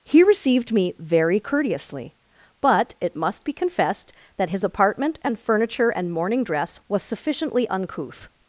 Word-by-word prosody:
He 320 +4 +8
received 265 - +4
me 195 -5 +1
very 165 +4 +2
courteously; 285 +6 -3 0.5
but - - +3
it - - -4
must - - -3
be 295 - -4
confessed 360 +3 -2 0.2
that 190 -3 -1
his 195 +3 -4
apartment 215 - +1
and 225 - -2
furniture 230 +1 +1
and 180 -5 -3
morning 185 +10 -1
dress 165 -6 -2
was 205 -1 0
sufficiently 265 -1 -1
uncouth. 190 -2 -7
225 Hz, 150 wpm, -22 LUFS, 185-270 Hz, 0.5 s, He